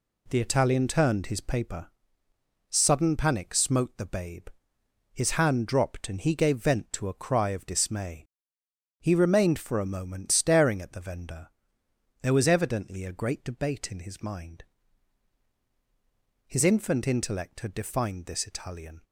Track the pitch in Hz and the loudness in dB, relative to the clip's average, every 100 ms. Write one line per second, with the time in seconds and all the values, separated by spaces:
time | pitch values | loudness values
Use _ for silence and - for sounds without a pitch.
0 | _ _ - 127 113 135 127 131 131 - | _ _ -4 -4 0 2 4 2 2 2
1 | 143 104 - 101 - 123 117 85 - _ | 4 2 -2 -6 -2 -4 -4 -8 -10 _
2 | _ _ _ _ _ _ _ - - 139 | _ _ _ _ _ _ _ 0 4 4
3 | 165 151 156 117 87 - - 127 127 - | 4 4 2 0 -2 -2 2 2 0 -6
4 | 101 98 87 85 - - _ _ _ _ | -8 -6 -8 -12 -16 -20 _ _ _ _
5 | _ - 123 - 160 127 110 135 113 - | _ -4 -2 2 2 2 2 2 2 -2
6 | - 92 156 147 156 131 151 123 - - | -8 -2 -2 2 2 2 2 0 -2 -6
7 | 113 - - 123 101 95 - 90 - 107 | -6 -8 0 0 2 -4 -4 -2 -2 -2
8 | 95 80 _ _ _ _ _ _ _ _ | -6 -10 _ _ _ _ _ _ _ _
9 | 160 175 175 202 190 147 - 113 95 95 | 2 4 6 6 4 2 0 -2 -2 -6
10 | 92 95 95 - - 165 143 101 87 95 | -8 -10 0 0 4 6 6 2 -8 -10
11 | 90 87 85 82 87 _ _ _ _ _ | -10 -10 -10 -14 -16 _ _ _ _ _
12 | _ _ 127 135 131 175 170 110 92 95 | _ _ 2 4 4 4 2 -4 -4 -8
13 | 92 90 113 151 - 120 143 139 - 92 | -8 -4 -4 -4 -6 -4 -6 -4 -10 -12
14 | 90 95 107 95 85 85 - _ _ _ | -12 -10 -10 -10 -14 -18 -20 _ _ _
15 | _ _ _ _ _ _ _ _ _ _ | _ _ _ _ _ _ _ _ _ _
16 | _ _ _ _ _ 127 165 214 - 135 | _ _ _ _ _ 2 2 2 0 -2
17 | 131 123 - 98 87 - 110 107 - 131 | 0 -2 -2 -6 -6 -10 -8 -8 -4 -4
18 | 113 92 87 85 - - 95 87 80 80 | -2 -6 -8 -8 -8 -10 -12 -12 -14 -18
19 | _ | _